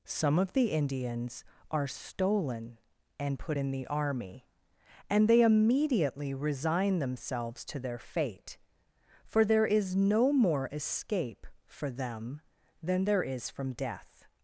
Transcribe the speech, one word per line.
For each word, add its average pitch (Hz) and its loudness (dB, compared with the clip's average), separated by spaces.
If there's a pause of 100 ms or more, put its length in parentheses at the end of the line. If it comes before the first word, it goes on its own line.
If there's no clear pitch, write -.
Some 156 0
of 190 0
the 254 2
Indians 127 -2 (260)
are 143 0
stolen 135 -4 (400)
and 139 -2
put 143 -2
in 139 0
the 135 -4
army, 131 -4 (600)
and 214 4
they 233 8
immediately 220 2
resign 160 0
themselves 123 -4
to - -8
their 120 -6
fate, - -6 (680)
for 220 2
there 220 4
is 190 0
no 214 4
more 170 2
escape 143 -4 (180)
for - -6
them 120 -6 (420)
than 185 0
there 202 2
is 131 -6
from 135 -4
death. - -8 (180)